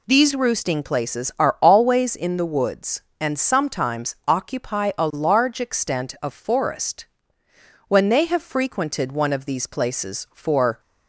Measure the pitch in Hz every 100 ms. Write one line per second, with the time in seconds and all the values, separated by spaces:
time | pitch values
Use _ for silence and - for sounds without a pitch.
0 | - 269 294 277 254 233 - 151 143 135
1 | 117 120 123 - 151 - 160 202 240 247
2 | 254 - 175 180 170 147 117 78 - -
3 | _ _ 151 147 - 262 285 - 127 117
4 | 117 - - 170 - 254 - 208 208 -
5 | 160 147 156 208 254 - 160 - - 131
6 | 127 - 147 - - 247 220 - - -
7 | - _ _ _ _ _ - _ _ 196
8 | 196 247 330 339 - 262 262 - 156 -
9 | 131 143 147 139 135 131 - - 123 123
10 | 98 98 - _ - 143 123 113 _ _